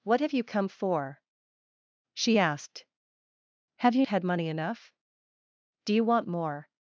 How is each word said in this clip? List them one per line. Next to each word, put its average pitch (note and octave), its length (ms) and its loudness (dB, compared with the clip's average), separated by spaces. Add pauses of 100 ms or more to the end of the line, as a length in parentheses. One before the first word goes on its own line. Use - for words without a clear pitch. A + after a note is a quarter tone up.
"What A#3 160 2
have D4 140 -2
you B3+ 100 0
come G3+ 240 -2
for?" D#3+ 540 -4 (920)
she A3+ 240 2
asked. D#3 480 -2 (920)
"Have B3 180 2
you C4 120 4
had F#3+ 180 -2
money F3 240 -2
enough? D#3+ 440 -8 (920)
Do G#3+ 100 0
you A3+ 100 4
want A#3 220 0
more?" D#3+ 420 -6 (200)